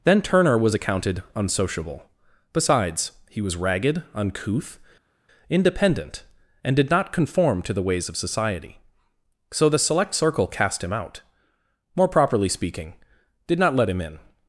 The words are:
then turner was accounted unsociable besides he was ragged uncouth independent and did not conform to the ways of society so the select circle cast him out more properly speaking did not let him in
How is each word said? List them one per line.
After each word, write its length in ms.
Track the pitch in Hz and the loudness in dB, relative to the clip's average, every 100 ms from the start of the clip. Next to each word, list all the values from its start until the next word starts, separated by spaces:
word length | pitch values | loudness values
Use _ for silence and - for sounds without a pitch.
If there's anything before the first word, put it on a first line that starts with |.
then 180 | - 208 | 4 2
turner 360 | - 185 170 113 | 4 4 6 4
was 180 | 113 | 4
accounted 500 | 104 - 95 98 90 - 107 | 2 0 0 -2 -4 -8 -4
unsociable 680 | 98 - 95 - 80 69 - _ _ _ _ | -4 -2 -2 -4 -8 -12 -16 _ _ _ _
besides 580 | 160 - 139 90 80 - - _ | -4 2 2 2 -4 -8 -12 _
he 120 | - | -6
was 140 | 98 87 | -4 -2
ragged 480 | 92 92 127 160 - | 0 0 0 -2 -6
uncouth 680 | 107 101 - - 113 - - - _ _ _ _ _ _ | -4 -4 -4 -4 -4 -4 -18 -20 _ _ _ _ _ _
independent 760 | 170 180 - 202 123 73 - - _ _ _ | 2 2 2 2 2 -4 -14 -20 _ _ _
and 120 | - 135 | 0 2
did 140 | 139 | 2
not 220 | 170 190 | 0 0
conform 500 | - 143 - 165 92 | -2 0 2 2 0
to 100 | - | -2
the 80 | 98 | -2
ways 260 | 95 90 85 | 0 -2 -4
of 80 | 85 | -8
society 640 | - - 110 87 - - _ _ _ _ _ _ _ | -6 -4 -4 -4 -10 -20 _ _ _ _ _ _ _
so 160 | - 156 | 2 2
the 100 | 147 | 4
select 360 | - 165 196 | 0 0 -2
circle 320 | - 160 - 92 | 0 0 0 -4
cast 380 | - 101 - | 0 -2 -2
him 80 | 90 | -6
out 300 | 101 82 - _ _ _ _ _ _ _ - | -6 -8 -14 _ _ _ _ _ _ _ 0
more 120 | 185 | 2
properly 400 | 170 139 107 98 | 4 4 2 0
speaking 460 | - 90 - 80 - _ _ _ _ - | -2 -6 -6 -14 -16 _ _ _ _ -4
did 120 | 175 | 0
not 180 | 185 131 | 2 2
let 140 | 107 | 2
him 100 | 92 | 0
in 200 | 80 78 - _ | -6 -12 -20 _